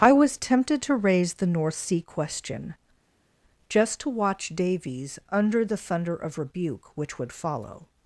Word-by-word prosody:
I 245 - +12
was 280 -1 +7
tempted 260 +3 +3
to 285 - +3
raise 185 -6 +4
the 190 - -2
North 160 -3 +1
Sea 170 +2 -1
question, 160 -2 -6 0.9
just 215 0 +3
to 295 - -3
watch 195 -7 -1
Davies 150 -8 -3
under 215 +3 +3
the 215 -1 -2
thunder 170 -2 -2
of 155 -1 -8
rebuke 155 0 -5
which 150 -3 -6
would 125 -1 -5
follow. - - -7
185 Hz, 155 wpm, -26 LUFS, 160-220 Hz, 0.9 s, I